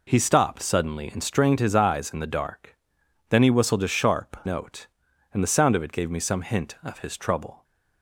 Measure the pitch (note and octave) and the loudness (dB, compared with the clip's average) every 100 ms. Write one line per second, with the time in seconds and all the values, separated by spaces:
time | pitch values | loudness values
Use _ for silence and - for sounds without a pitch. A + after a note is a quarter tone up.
0 | - B2 - D3 E2 - - F#2+ D#2+ D2+ | 2 2 4 2 2 -4 -2 0 0 -6
1 | D2+ D#2+ - - C#3 B2+ A#2 G#2 G2+ D2 | -8 -8 -2 2 2 2 2 2 2 0
2 | C#2+ D#2 D#2 D2 D2 - - _ _ _ | -6 -8 -6 -4 -6 -12 -20 _ _ _
3 | _ _ _ A2+ B2+ A#2+ A2+ G#2 F#2+ - | _ _ _ 4 6 4 2 0 0 0
4 | A2+ D#2 - - F#2 E2+ - - - _ | 0 0 -4 -10 -6 -6 -8 -18 -20 _
5 | _ _ _ G2+ F#2 - D3 G2 D#2 - | _ _ _ -4 0 2 4 2 -2 -6
6 | E2+ E2+ - F#2 E2+ G#2+ D#2 - - - | -4 -4 -2 -4 -2 -4 -4 -12 -14 -12
7 | - - - E2 D2 - _ _ _ _ | -12 -8 -4 -4 -4 -18 _ _ _ _